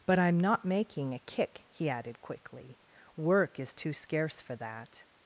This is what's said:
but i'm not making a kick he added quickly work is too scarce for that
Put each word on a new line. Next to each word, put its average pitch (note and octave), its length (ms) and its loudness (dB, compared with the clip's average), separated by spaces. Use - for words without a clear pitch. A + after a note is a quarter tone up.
but F#3 140 6
i'm F3 200 6
not G3 260 4
making F#3 480 -2
a B2+ 60 -8
kick - 500 -4
he D#3+ 200 -2
added A#2+ 320 -6
quickly B2+ 560 -14
work E3+ 440 2
is C3 140 -6
too D#3 200 -6
scarce - 480 -4
for - 140 -8
that A2+ 500 -12